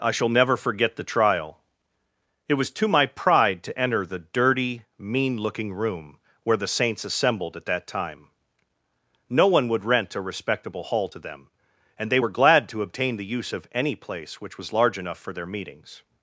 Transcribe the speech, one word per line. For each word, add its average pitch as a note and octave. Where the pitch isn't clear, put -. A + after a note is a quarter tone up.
I A2+
shall A#2
never B2
forget A2+
the -
trial F#2
it D3+
was C3+
to -
my D#3
pride A#2+
to -
enter A#2+
the F2
dirty, B2
mean B2+
looking G#2+
room F2+
where A2+
the G2
Saints A#2
assembled G2
at -
that F2+
time. D#2
No D3
one E3
would A2+
rent A2+
a G2+
respectable F#2
hall G2+
to F2
them, D2+
and A2
they C3
were A#2+
glad B2+
to A2
obtain A#2+
the G2+
use A2
of F#2
any C3
place -
which G2+
was F#2+
large A2
enough F2
for -
their F2
meetings. E2+